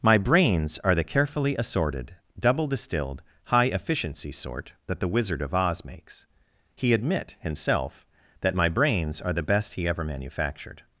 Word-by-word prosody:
"My 110 -1 +8
brains 95 - +4
are 95 -1 +3
the 85 - +1
Carefully 140 - +1
Assorted, 75 - -2 0.2
Double 130 +6 +3
Distilled, 75 - -3 0.2
High 120 0 +5
Efficiency 130 - -2
sort 60 -1 -6
that - - -4
the - - -1
Wizard 95 -6 0
of 70 - -7
Oz 90 -2 0
makes. - - -12 0.5
He 125 -2 +2
admit, 135 - -1
himself, 75 -3 -1 0.3
that 95 -1 0
my 85 -2 +4
brains 80 -2 +1
are 90 - -2
the 85 0 -2
best 100 +5 +1
he 85 -2 -2
ever 85 -1 -1
manufactured." 70 -4 -6
90 Hz, 160 wpm, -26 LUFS, 75-120 Hz, 0.5 s, My